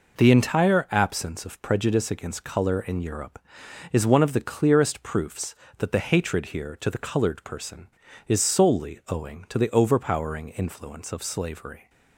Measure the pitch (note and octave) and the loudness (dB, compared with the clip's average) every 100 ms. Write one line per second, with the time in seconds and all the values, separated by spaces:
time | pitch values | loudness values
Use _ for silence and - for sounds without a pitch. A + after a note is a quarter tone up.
0 | _ - A#2+ B2 - D#3 F#3 F#3 - G#2+ | _ 4 8 8 6 2 4 2 2 2
1 | G2 - E2+ E2 - - - G#2 A2+ A2 | 2 -2 -8 -10 -14 -16 -2 0 2 0
2 | - F#2+ F2 - - - F#2+ F#2+ - F#2 | -2 -6 -8 -10 -6 -2 0 -2 -4 -6
3 | E2+ D2+ D2+ - _ - - - - B2 | -6 -8 -12 -16 _ -20 -20 -18 -2 0
4 | A2+ C3+ D3+ B2+ - - D3+ D3 C#3+ - | 4 4 4 0 -4 -2 4 4 2 -4
5 | - G2 D2+ - - - - _ G2+ G2+ | -4 -4 -4 -8 -12 -12 -20 _ -2 -2
6 | - E3 - F2+ - - D2 D#2 A2 - | 2 0 2 -6 -4 -10 -10 -6 -6 -6
7 | - D3+ G2 D2+ - - - - F#2 _ | -4 0 0 -2 -12 -12 -12 -14 -20 _
8 | _ - - G#2+ - - F#3+ G2+ D2 D2+ | _ -20 -2 0 2 4 4 4 -4 -14
9 | - E2 D2 D#2 F#2+ - A#2+ A#2 A2+ C3+ | -8 -8 -8 -16 -8 -2 2 4 4 2
10 | - E2 D#2+ D#2 D#2 - F2+ - D2 D2+ | 0 -2 -2 -6 -8 -6 -6 -6 -14 -14
11 | - E2+ - - E2+ D#2 C#2+ - _ _ | -10 -10 -8 -6 -6 -8 -14 -18 _ _
12 | _ | _